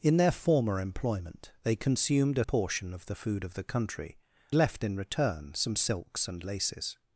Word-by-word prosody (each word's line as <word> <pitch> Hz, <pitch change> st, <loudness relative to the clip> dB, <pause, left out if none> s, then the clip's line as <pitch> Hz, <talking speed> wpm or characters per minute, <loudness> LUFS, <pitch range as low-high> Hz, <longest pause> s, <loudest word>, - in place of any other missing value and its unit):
In 155 Hz, +1 st, +6 dB
their 175 Hz, 0 st, +7 dB
former 125 Hz, -, +3 dB
employment 95 Hz, -2 st, -5 dB
they 115 Hz, 0 st, +2 dB
consumed 140 Hz, +3 st, +3 dB
a 120 Hz, -, +3 dB
portion 95 Hz, -4 st, -1 dB
of 90 Hz, +2 st, -12 dB
the 105 Hz, -, -6 dB
food 105 Hz, -5 st, -4 dB
of 90 Hz, -1 st, -9 dB
the 95 Hz, -, -6 dB
country 120 Hz, -3 st, -5 dB, 0.4 s
left 155 Hz, -5 st, +4 dB
in 100 Hz, -3 st, -2 dB
return 85 Hz, -6 st, -2 dB
some -, -, 0 dB
silks -, -, +1 dB
and 90 Hz, -1 st, -9 dB
laces. 95 Hz, 0 st, -2 dB
105 Hz, 175 wpm, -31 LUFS, 95-135 Hz, 0.4 s, their